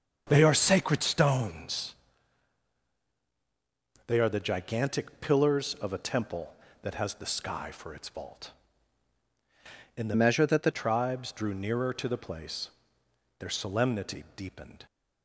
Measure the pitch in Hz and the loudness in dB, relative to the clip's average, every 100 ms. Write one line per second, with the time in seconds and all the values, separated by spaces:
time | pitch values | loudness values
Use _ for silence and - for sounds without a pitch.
0 | _ _ - 147 156 143 - 190 - 147 | _ _ 4 8 8 8 6 6 4 0
1 | - - 143 131 110 80 78 - - - | 2 4 4 4 -2 -8 -8 -8 -8 -14
2 | _ _ _ _ _ _ _ _ _ _ | _ _ _ _ _ _ _ _ _ _
3 | _ _ _ _ _ _ _ _ _ _ | _ _ _ _ _ _ _ _ _ _
4 | - 117 113 101 101 92 - 113 135 - | -2 2 2 0 -2 -4 -2 -2 0 -2
5 | - - - 139 147 143 - - 101 92 | -6 -12 2 4 4 2 -2 -6 -6 -6
6 | - 127 107 85 78 - - _ 101 - | -2 -2 -2 -8 -10 -16 -20 _ -10 -6
7 | 101 - 95 - - 82 76 76 85 73 | -6 -6 -6 -6 -6 -8 -8 -12 -14 -14
8 | - - 69 - - _ _ _ _ _ | -12 -12 -14 -16 -20 _ _ _ _ _
9 | _ _ _ _ _ _ - - - - | _ _ _ _ _ _ -20 -20 -14 -6
10 | 110 113 117 120 151 156 160 - 117 113 | 0 4 4 6 4 4 0 -2 0 0
11 | 123 127 123 - 107 98 101 120 127 123 | 0 -4 -10 -6 -6 -4 -2 -2 -2 -4
12 | 127 120 - 82 78 - - _ _ _ | -4 -4 -6 -10 -10 -10 -12 _ _ _
13 | _ _ _ _ 95 - 104 101 127 107 | _ _ _ _ -8 -6 -2 0 2 0
14 | 92 69 78 - 95 - 73 - - _ | -4 -10 -14 -12 -12 -12 -18 -18 -20 _
15 | _ _ | _ _